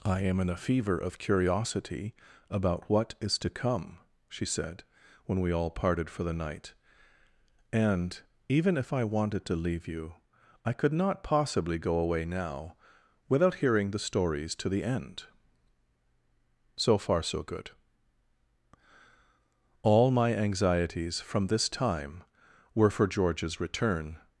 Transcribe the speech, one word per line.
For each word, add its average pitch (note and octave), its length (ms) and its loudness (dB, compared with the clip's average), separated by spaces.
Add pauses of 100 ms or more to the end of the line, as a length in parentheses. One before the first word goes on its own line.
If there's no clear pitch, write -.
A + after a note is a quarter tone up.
"I F#2+ 180 0
am F#2+ 180 2
in F#2 100 2
a E2+ 80 -2
fever G#2 400 0
of - 220 -6
curiosity F#2 960 0 (340)
about F#2+ 400 -2
what G#2+ 320 2
is G#2 180 -2
to - 100 -2
come," F#2+ 500 -4 (280)
she - 180 -6
said, E2 380 -6 (420)
when F#2+ 140 0
we F2+ 120 2
all E2+ 180 0
parted E2+ 400 0
for - 140 -8
the E2+ 100 -2
night; D#2 400 -8 (960)
"and, G2 480 0 (300)
even D#3+ 280 2
if B2+ 140 -4
I C3 120 0
wanted G#2+ 420 0
to F#2 100 0
leave E2+ 320 -2
you, D#2+ 280 -10 (500)
I A#2 80 -2
could D3 200 0
not F#3 300 -2
possibly A2 540 0
go E2+ 220 0
away E2 260 0
now, E2+ 520 -8 (520)
without E3+ 320 2
hearing G#2+ 300 2
the G#2 80 -4
stories D#2+ 560 -2
to - 140 -4
the F#2+ 140 0
end." G2+ 420 -6 (1500)
So A2 200 4
far, F2+ 240 0
so D#2 220 -6
good. - 280 -10 (2000)
All A2+ 260 6
my A#2 240 4
anxieties F2+ 880 0
from G2 280 -2
this A2 220 2
time E2+ 540 -4 (500)
were G#2+ 180 6
for G#2+ 140 4
George's F2 540 0
return. E2 640 -2 (180)